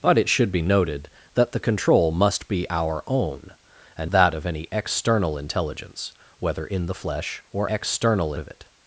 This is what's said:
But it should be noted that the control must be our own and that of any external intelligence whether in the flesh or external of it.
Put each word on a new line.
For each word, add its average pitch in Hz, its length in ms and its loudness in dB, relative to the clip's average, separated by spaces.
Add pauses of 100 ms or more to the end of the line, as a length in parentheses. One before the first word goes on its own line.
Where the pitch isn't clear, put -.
But 170 160 6
it 110 100 4
should 113 240 2
be 90 100 0
noted 82 480 2 (260)
that 123 160 4
the - 80 -4
control 104 520 2
must 95 360 0
be 90 220 -2
our 80 380 -2
own 123 440 -4 (460)
and 80 140 -4
that 92 240 4
of 80 120 -6
any 80 260 -4
external 92 680 0
intelligence - 760 -6 (260)
whether 82 280 -2
in 90 200 -2
the 87 80 -4
flesh - 480 -6 (100)
or 101 180 -4
external 104 680 0
of 76 100 -8
it. - 180 -20 (220)